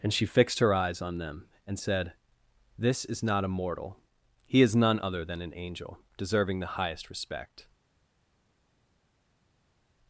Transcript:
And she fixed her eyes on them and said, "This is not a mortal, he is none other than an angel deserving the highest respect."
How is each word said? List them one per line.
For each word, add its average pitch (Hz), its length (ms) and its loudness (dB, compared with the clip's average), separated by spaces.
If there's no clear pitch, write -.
And 104 100 0
she 113 120 2
fixed - 340 4
her 110 140 6
eyes 92 280 0
on 87 160 -4
them 78 300 -8
and 98 140 -6
said, 92 340 -2
"This 120 280 0
is 110 180 -6
not 101 200 2
a 95 40 -2
mortal, 92 500 -4
he 131 160 4
is 113 140 6
none 113 260 4
other 92 240 -4
than 85 180 -8
an 85 120 -10
angel 87 440 -10
deserving 98 420 0
the 90 80 -4
highest 87 420 -6
respect." - 580 -12